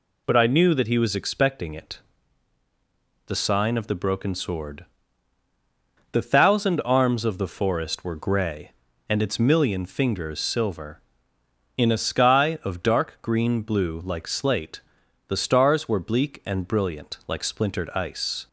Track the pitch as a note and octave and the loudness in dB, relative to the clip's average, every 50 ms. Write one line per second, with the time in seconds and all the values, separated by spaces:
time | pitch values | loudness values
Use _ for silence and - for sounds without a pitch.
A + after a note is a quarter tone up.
0 | _ _ _ _ _ - A#2+ A#2+ A#2 A#2 C3 D#3 F3+ F3+ D#3+ C3 A#2+ A2 A#2+ A#2 | _ _ _ _ _ 2 4 4 4 6 4 4 4 4 4 2 0 2 2 2
1 | A#2 A2 G#2 G2 - - - - C#3 C3+ C3+ - F2+ D#2+ D2+ D#2+ - _ - - | 2 2 0 -4 -6 -6 0 0 0 0 0 -4 -10 -8 -8 -12 -14 _ -20 -20
2 | _ _ _ _ _ _ _ _ _ _ _ _ _ _ _ _ _ _ _ _ | _ _ _ _ _ _ _ _ _ _ _ _ _ _ _ _ _ _ _ _
3 | _ _ _ _ _ - G2+ - - - G2+ G2+ G#2 A2 A#2+ A#2+ A2 - G#2 F2 | _ _ _ _ _ -6 -4 -4 0 0 2 2 2 0 0 -2 -2 -2 -4 -2
4 | - F#2+ F#2+ F#2+ - G2+ F2+ - - - F2 D#2+ D2+ D2 D2 D2 F#2 _ _ _ | 0 -2 -2 -2 -2 -6 -6 -4 -6 -6 -6 -6 -6 -8 -12 -14 -18 _ _ _
5 | _ _ _ _ _ _ _ _ _ _ _ _ _ _ _ _ _ _ _ _ | _ _ _ _ _ _ _ _ _ _ _ _ _ _ _ _ _ _ _ _
6 | _ _ - A#2+ A2 - - C#3 D#3 F#3+ G#3 G#3 - G3 F3+ D3+ - B2 B2+ C3 | _ _ -2 -2 0 4 4 6 6 6 4 2 0 0 0 0 2 2 2 4
7 | C3 B2 B2 A2+ G#2+ A2+ F#2+ F2+ G2 F2 - - G2+ F#2+ F2+ E2 D#2+ D#2+ - - | 4 2 2 0 0 -2 -2 -2 -4 -6 -2 -2 -2 0 0 -2 -4 -6 -8 -8
8 | - F2 E2 D2+ - G2+ G2 G2 F#2 E2+ D2+ D2+ D2+ - _ _ _ _ _ _ | -6 -6 -6 -4 -2 0 0 2 0 -2 -4 -8 -14 -18 _ _ _ _ _ _
9 | _ - G#2+ G#2 G#2 F#2+ - - A#2 C3 D#3 E3 D3+ A2+ G2 F#2 F2+ - - - | _ -2 0 0 0 -2 0 0 2 4 4 4 2 0 0 -4 -6 -6 -2 -2
10 | C#3 B2+ G#2+ F#2 E2 D#2 D#2 - - - - A#2+ A2+ G#2 E2+ E2+ D2+ D2+ D2+ _ | 0 0 0 -2 -6 -8 -6 -6 -6 -4 -2 -2 -2 -2 -4 -8 -12 -14 -16 _
11 | _ _ _ _ _ _ _ _ _ _ _ _ _ _ _ - B2 A2+ A2+ A2 | _ _ _ _ _ _ _ _ _ _ _ _ _ _ _ 0 2 2 2 0
12 | - - - - B2 B2 C3 C3+ C#3+ D#3+ E3 - - G2+ F2+ F2 - A2+ A2 B2+ | -2 -2 2 4 4 6 6 4 2 0 -2 -4 -6 -6 -6 -2 0 2 2 2
13 | D#3 - - _ - - A2+ A2+ A#2 A#2+ A#2+ A#2 G#2+ A2 A2 G2+ F#2 E2+ D#2+ E2 | 0 -4 -10 _ -4 -2 0 2 2 2 0 -2 -2 0 0 0 0 0 -4 -6
14 | F2 F#2 F2 E2+ - - - - - C#3 B2+ F#2 D#2+ - - - _ _ _ _ | -6 -6 -6 -6 -6 -8 -8 -2 0 0 0 0 -2 -8 -16 -20 _ _ _ _
15 | _ _ _ _ _ _ G2 F#2 - - C3 B2+ C3 C#3 D3+ D3+ - - A2+ F#2+ | _ _ _ _ _ _ -4 -4 0 2 4 4 4 4 2 0 0 -2 -2 -2
16 | F2 - A2 B2 C#3+ D3 - - _ F#2+ G2 F#2+ F2+ - A2+ G#2 G2 F2+ D#2 D2 | 0 0 0 0 0 -2 -4 -12 _ -4 -4 -4 -2 0 0 0 0 0 -4 -8
17 | D#2+ - - - _ - E2 E2 - - - - A2 G2+ - G2 E2+ D2+ - F#2+ | -12 -14 -16 -14 _ -8 -6 -6 -6 -8 -2 -2 -2 -2 -2 -4 -6 -4 -4 -4
18 | F2+ D2+ - - - - - - - _ | -4 -4 -6 -8 -8 -6 -6 -8 -10 _